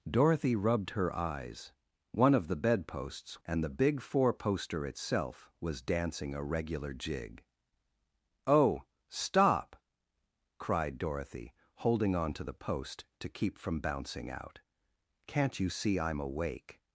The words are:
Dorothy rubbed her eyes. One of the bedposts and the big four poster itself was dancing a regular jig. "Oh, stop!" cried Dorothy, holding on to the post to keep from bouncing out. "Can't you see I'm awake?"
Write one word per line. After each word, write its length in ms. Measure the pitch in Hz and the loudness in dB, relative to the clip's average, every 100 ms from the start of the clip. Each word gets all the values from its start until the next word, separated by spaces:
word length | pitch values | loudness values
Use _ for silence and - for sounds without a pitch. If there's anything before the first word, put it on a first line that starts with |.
| - | 0
Dorothy 460 | 110 151 160 135 | 4 4 4 2
rubbed 360 | 113 104 117 92 | 4 4 2 0
her 240 | 110 87 | 0 0
eyes. 580 | - 85 71 62 57 - _ _ _ _ | 0 -2 -4 -8 -12 -18 _ _ _ _
One 220 | 98 131 | 4 6
of 140 | 135 80 | 6 2
the 80 | |
bedposts 880 | 82 113 113 80 71 69 - - - | 0 2 2 0 -8 -8 -10 -14 -16
and 200 | - 82 | -2 0
the 120 | 80 67 | 0 2
big 240 | 135 143 | 2 2
four 320 | - 143 127 | -2 2 2
poster 520 | - 107 95 - 82 | 2 0 0 -2 -4
itself 680 | 71 - - 113 67 - - _ | -4 -6 -2 -2 -2 -8 -20 _
was 200 | 85 71 | -4 -4
dancing 540 | - 85 85 - 73 | 0 0 0 -4 -6
a 80 | 69 | -4
regular 500 | 71 80 78 78 71 | -2 -2 -2 -4 -4
jig. 500 | 65 80 69 55 55 _ _ _ _ _ _ _ _ _ _ | -6 -6 -6 -8 -16 _ _ _ _ _ _ _ _ _ _
"Oh, 380 | - 147 127 71 - _ _ | 4 6 6 2 -8 _ _
stop!" 720 | - - 190 196 92 - - _ _ _ _ _ _ _ _ | -8 0 4 6 4 -2 -20 _ _ _ _ _ _ _ _
cried 400 | - 90 76 65 | -2 0 0 -2
Dorothy, 560 | 82 71 67 64 57 _ _ _ | -4 -4 -6 -12 -14 _ _ _
holding 380 | 120 117 101 | 0 2 2
on 180 | 90 80 | 2 0
to 100 | 76 | -4
the 100 | 71 | -8
post 520 | - - 76 - - - _ | -8 -4 -4 -6 -14 -18 _
to 100 | - | -12
keep 280 | - 101 - | -4 -4 -2
from 220 | - 78 | -4 -2
bouncing 500 | 76 69 65 71 60 | -2 -4 -6 -10 -8
out. 300 | 65 - - _ _ _ _ _ _ - | -10 -12 -18 _ _ _ _ _ _ -6
"Can't 320 | 147 139 - | -2 -2 0
you 120 | 92 | -2
see 280 | - 107 92 | 0 0 0
I'm 220 | 80 76 | 0 -2
awake?" 600 | 69 69 82 64 - - _ | -4 -2 -4 -4 -14 -20 _